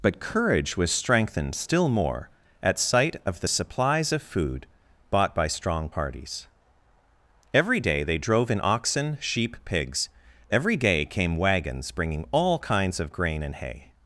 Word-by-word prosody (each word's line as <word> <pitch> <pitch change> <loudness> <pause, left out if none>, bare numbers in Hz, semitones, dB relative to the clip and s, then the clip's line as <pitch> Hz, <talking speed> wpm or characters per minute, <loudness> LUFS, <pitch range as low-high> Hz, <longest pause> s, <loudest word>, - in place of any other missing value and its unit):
But - - +2
courage 75 +8 0
was 85 -2 +1
strengthened 85 - +1
still 170 -1 +2
more 110 -5 -1 0.3
at - - +2
sight 125 +7 +3
of 90 -3 -4
the - - -1
supplies 150 +4 +1
of 155 -2 0
food 65 - -4 0.4
bought - - +2
by - - +1
strong 80 -1 -3
parties. 80 - -7 1.1
Every - - +4
day 75 0 +1
they 80 +1 0
drove 115 +5 +1
in 105 -3 0
oxen, 140 +6 +1
sheep, 120 -1 -1
pigs; 70 -9 -1 0.4
every - - +3
day 75 - +3
came 85 -2 -1
wagons 85 -8 0
bringing 80 -2 -4
all 170 0 +3
kinds 95 -3 -1
of 80 -4 -5
grain 80 -4 -2
and 70 -1 -7
hay. - - -12
95 Hz, 155 wpm, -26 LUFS, 80-125 Hz, 1.1 s, Every